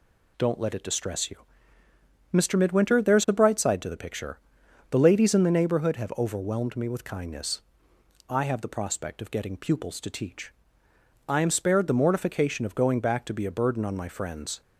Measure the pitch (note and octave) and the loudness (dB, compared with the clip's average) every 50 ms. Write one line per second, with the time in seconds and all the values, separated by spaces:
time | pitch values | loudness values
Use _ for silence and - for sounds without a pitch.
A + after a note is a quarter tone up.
0 | _ _ _ _ _ _ _ - B2 A#2+ A#2 - A2+ G#2+ G2 F#2+ - F#2+ - - | _ _ _ _ _ _ _ -2 0 0 0 -2 -4 -6 -6 -6 -6 -6 -6 -6
1 | - F#2+ D#2+ - - - - - - _ _ _ _ _ _ _ _ _ _ _ | -6 -6 -6 -6 -8 -8 -10 -18 -20 _ _ _ _ _ _ _ _ _ _ _
2 | _ _ _ _ _ _ - F3 F3 - - F#3+ F#3 F3 F3+ G3 G3+ - A#3+ B3 | _ _ _ _ _ _ 2 2 2 4 2 2 2 4 4 2 4 4 4 4
3 | A3 G3 G#3 G#3+ - - G3+ G#3+ A3 G#3+ A3 - - B2+ G#2 F2+ - F2 E2 - | 6 6 4 6 4 2 4 6 6 4 4 2 2 0 0 0 -2 -8 -8 -8
4 | - E2+ - - - C#2+ C#2 _ _ _ _ _ _ _ _ _ _ _ - B2+ | -10 -12 -10 -10 -10 -10 -12 _ _ _ _ _ _ _ _ _ _ _ 2 6
5 | C#3+ E3 F3 G3+ A3 G#3 - G3 F#3 F3 E3+ E3+ E3+ E3 E3+ D#3+ D3+ E3 D#3 - | 6 6 8 6 4 4 6 4 4 4 4 2 2 2 0 0 0 -2 -2 -4
6 | A#2 - - - A#2+ A2 G#2 G2 F#2 G2+ A2 A2+ A#2+ B2 - A#2+ A#2 A#2 A#2+ A#2+ | -8 -8 -4 -4 -4 -2 -2 -6 -4 -4 -2 -2 -4 -4 -4 -4 -4 -4 -6 -8
7 | - - G#2 F#2 F2+ E2+ D#2 D2 D2 - - - _ _ _ _ _ _ _ _ | -8 -10 -10 -8 -8 -8 -10 -10 -8 -8 -8 -8 _ _ _ _ _ _ _ _
8 | _ _ _ _ _ - B2+ C3 C#3+ C#3 C3+ A#2 - G#2+ - A#2 G#2 F#2+ - - | _ _ _ _ _ -4 -2 -2 0 -2 -4 -4 -6 -8 -6 -6 -6 -6 -6 -8
9 | - E2 - - G#2+ - - G#2+ G2 G2 F#2+ - - - D#3+ - - F2+ - - | -8 -10 -10 -10 -12 -6 -6 -6 -6 -6 -10 -8 -2 -2 -2 -2 -2 -10 -10 -10
10 | - G2 - - A2 F#2 - - - - _ _ _ _ _ _ _ _ _ _ | -12 -12 -8 -8 -10 -10 -10 -14 -18 -18 _ _ _ _ _ _ _ _ _ _
11 | _ _ _ _ _ - C#3 D3 D#3+ E3 - - _ F3+ F#3 G3 F#3+ D#3 B2+ B2 | _ _ _ _ _ -2 0 2 2 2 0 0 _ 2 2 2 2 2 2 4
12 | C3+ E3 F#3 - - F3 - - D3 C#3+ - - A#2+ G2+ - - B2+ C3 B2+ A#2+ | 4 4 2 2 -2 -4 0 0 0 0 0 -4 -6 -4 0 0 2 2 2 0
13 | A2+ A#2 A#2 A#2+ - - A2 G#2+ G2+ G2 F2 A#2 A#2 B2 A#2+ A2+ G#2+ G2+ G2 F#2+ | 0 0 -2 -2 -4 -6 -6 -4 -4 -4 -2 0 0 0 0 0 -4 -2 -4 -4
14 | F2 E2+ - - G2 F2 E2 D#2 D2 - - - _ _ _ | -6 -8 -6 -6 -6 -6 -6 -8 -10 -10 -10 -12 _ _ _